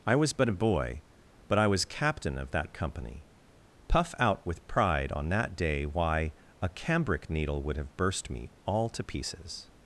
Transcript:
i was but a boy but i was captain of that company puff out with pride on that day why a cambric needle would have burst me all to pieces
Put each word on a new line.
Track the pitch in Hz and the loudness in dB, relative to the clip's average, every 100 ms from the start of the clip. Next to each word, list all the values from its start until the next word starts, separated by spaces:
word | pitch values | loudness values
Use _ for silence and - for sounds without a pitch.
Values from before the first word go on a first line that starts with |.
i | - | 4
was | 131 156 | 4 4
but | - 123 | 2 0
a | |
boy | 92 110 85 62 60 - - - - - | 4 2 2 0 -6 -14 -20 -20 -20 2
but | 104 | 4
i | 107 | 6
was | 95 | 4
captain | - - 147 151 80 67 | 0 -2 -2 0 -4 -4
of | 67 | -2
that | 85 73 | -2 -4
company | - 78 - 58 67 - - - - - - - | -4 -6 -4 -10 -12 -18 -20 -20 -20 -20 -20 2
puff | 165 170 - | 2 2 2
out | 120 95 | 2 2
with | - 80 - | -2 -6 -2
pride | 127 101 71 69 | 2 4 2 0
on | 73 76 | -2 0
that | 101 120 | 0 -2
day | 90 80 73 | -2 0 0
why | 73 82 82 78 78 - - - | -2 0 2 2 -2 -6 -20 -6
a | 90 | -6
cambric | - - 165 139 80 - | -4 -2 0 2 -2 0
needle | 80 73 73 | -2 0 -2
would | 71 69 | -2 -4
have | 71 - | -6 -2
burst | 92 - - | -2 -2 -6
me | 60 62 - | -10 -10 -10
all | - 107 113 | -4 -2 -2
to | - | -6
pieces | - - - - 92 - - - | -8 -6 -8 -10 -14 -14 -16 -20